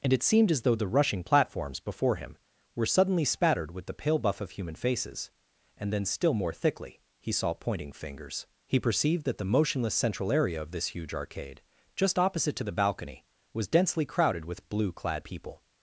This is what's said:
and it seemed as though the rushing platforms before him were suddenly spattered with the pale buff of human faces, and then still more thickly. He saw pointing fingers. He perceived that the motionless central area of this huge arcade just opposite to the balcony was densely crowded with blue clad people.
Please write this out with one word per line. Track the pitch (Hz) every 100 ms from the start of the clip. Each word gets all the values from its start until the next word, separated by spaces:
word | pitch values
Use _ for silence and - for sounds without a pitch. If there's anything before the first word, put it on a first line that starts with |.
and | 131
it | 127
seemed | - 220 214
as | 143
though | 127
the | 110 98
rushing | 120 143 95
platforms | - 143 - 95 73 69
before | - - 131
him | 107 67 73 _ _ _
were | -
suddenly | 113 - 190 180
spattered | 143 - 170 107 78
with | 90
the | -
pale | - 147 156
buff | 107 -
of | 98
human | - 85
faces, | 82 123 123 - - - _ _ _ _ _
and | 104
then | 104
still | 98 - 170
more | 113 87
thickly. | - 160 - 71 - _ _
He | -
saw | 107 87
pointing | 82 - 95 73
fingers. | - 76 69 73 - - _
He | _ 131
perceived | 123 - 151 170
that | 147 -
the |
motionless | 95 123 156 135 113
central | - 117 101 98
area | 143 113 80
of | 78
this | 85 -
huge | 87 78
arcade | 76 73 - 69 67 _ _ _
just | - 190 -
opposite | 185 180 156
to | -
the | 104
balcony | 90 101 - 73 65 _ _ _
was | 113 107
densely | 165 185 - 147
crowded | - 151 87
with | 80 85 _
blue | 104 104
clad | - 90 78
people. | - 87 - - _ _